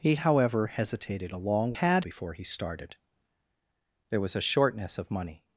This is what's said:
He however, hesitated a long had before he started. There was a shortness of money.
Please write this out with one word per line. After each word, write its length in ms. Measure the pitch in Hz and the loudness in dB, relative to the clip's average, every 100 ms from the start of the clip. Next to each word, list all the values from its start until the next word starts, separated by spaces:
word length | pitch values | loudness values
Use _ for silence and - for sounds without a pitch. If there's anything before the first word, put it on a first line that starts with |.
He 140 | 156 151 | 4 4
however, 480 | 170 147 123 117 107 | 4 6 4 2 0
hesitated 640 | - 110 113 - 101 90 | 0 -2 -2 -4 -6 -6
a 60 | 90 | -6
long 360 | 98 104 120 | 0 0 0
had 340 | 117 175 127 | 0 2 2
before 320 | 87 - 87 | 0 -10 -10
he 100 | 82 | -6
started. 540 | 92 - 87 82 - - _ _ _ _ _ _ _ _ _ _ _ | -4 -4 -6 -8 -12 -20 _ _ _ _ _ _ _ _ _ _ _
There 100 | 110 | -2
was 140 | 98 | -2
a 60 | 104 | -2
shortness 580 | - 143 139 113 95 - | 0 4 2 0 -6 -6
of 100 | 92 | -4
money. 360 | 98 87 78 _ | -4 -4 -12 _